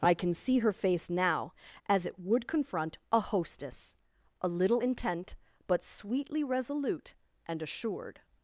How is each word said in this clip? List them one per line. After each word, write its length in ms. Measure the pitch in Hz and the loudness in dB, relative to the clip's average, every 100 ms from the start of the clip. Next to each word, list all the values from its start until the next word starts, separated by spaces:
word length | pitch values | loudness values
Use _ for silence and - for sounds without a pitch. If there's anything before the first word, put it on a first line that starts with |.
I 120 | 175 | 6
can 200 | 175 180 | 4 2
see 260 | 175 - 254 | 0 2 4
her 140 | 214 | 4
face 360 | - 185 175 - | 2 2 2 0
now 440 | 175 185 151 113 - - - - | 2 2 2 -4 -10 -20 -14 0
as 180 | 196 | 0
it 140 | 175 - | 0 -6
would 280 | 180 240 - | 0 0 2
confront 500 | 320 285 175 160 - _ | -2 0 -2 -2 -6 _
a 80 | 233 | 0
hostess, 760 | - 196 165 - 139 - - - _ _ _ _ | 2 0 0 -6 -8 -8 -12 -14 _ _ _ _
a 60 | 180 | -2
little 340 | 175 190 240 | 2 2 4
intent, 560 | 247 247 226 170 185 - _ _ - | 2 0 -2 -2 -6 -14 _ _ 0
but 160 | 180 | 0
sweetly 600 | - - 202 254 277 311 | 0 -12 -4 -4 -2 -2
resolute 720 | 277 254 247 294 277 175 - - _ _ - | 0 -2 -2 -2 -2 -4 -8 -20 _ _ -8
and 160 | 165 | -6
assured. 600 | 156 - 226 160 90 - _ _ | -6 -4 -4 -4 -8 -14 _ _